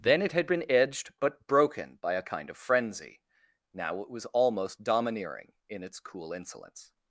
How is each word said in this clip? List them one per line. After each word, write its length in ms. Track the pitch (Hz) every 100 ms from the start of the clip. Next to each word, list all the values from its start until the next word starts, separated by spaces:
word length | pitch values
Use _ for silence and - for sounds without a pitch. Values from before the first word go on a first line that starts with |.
Then 200 | 110 156
it 80 | 196
had 160 | 165 160
been 180 | 175 -
edged 460 | 123 139 139 - _
but 260 | 143 -
broken 540 | - 139 147 113 69 65
by 120 | 85
a 100 | 92
kind 260 | - 85 73
of 80 | 80
frenzy; 640 | - 127 117 92 67 - _ _ _ _ _
now 300 | 92 82 90
it 80 | -
was 160 | 120
almost 580 | 113 120 127 104 95 -
domineering 680 | 110 113 117 110 87 55 - _ _
in 140 | 104
its 160 | 92 -
cool 340 | - 92 80
insolence. 580 | 90 87 52 50 - - _ _